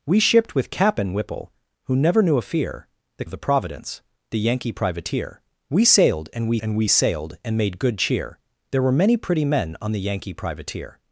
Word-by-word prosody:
We 190 Hz, +8 st, +4 dB
shipped 225 Hz, -1 st, +4 dB
with 135 Hz, -, -1 dB
Cap'n 190 Hz, -, +1 dB
Whipple 105 Hz, +2 st, -6 dB, 0.3 s
Who 130 Hz, -, -2 dB
never 170 Hz, +11 st, +4 dB
knew 160 Hz, -7 st, +3 dB
a -, -, +1 dB
fear, 100 Hz, -, -5 dB, 0.3 s
The -, -, -6 dB
Of -, -, -13 dB
the -, -, -9 dB
Providence, -, -, -3 dB, 0.3 s
The 110 Hz, -, -2 dB
Yankee 120 Hz, +1 st, -1 dB
Privateer. 90 Hz, -4 st, -4 dB, 0.3 s
We 200 Hz, +10 st, +4 dB
sailed 80 Hz, -, +6 dB
and 115 Hz, -1 st, -3 dB
we 115 Hz, 0 st, 0 dB
and 110 Hz, -1 st, -3 dB
we 110 Hz, 0 st, 0 dB
sailed 80 Hz, -5 st, +2 dB
And 110 Hz, -1 st, -2 dB
made 100 Hz, -4 st, -1 dB
good 115 Hz, -1 st, -1 dB
cheer, -, -, -1 dB, 0.3 s
There 135 Hz, -, +1 dB
were 130 Hz, 0 st, +2 dB
many 200 Hz, -, +3 dB
pretty 170 Hz, -7 st, -1 dB
men 135 Hz, -, -1 dB
On 105 Hz, 0 st, -3 dB
the 105 Hz, -, -3 dB
Yankee 100 Hz, 0 st, -5 dB
Privateer. -, -, -9 dB
120 Hz, 200 wpm, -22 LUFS, 100-160 Hz, 0.3 s, sailed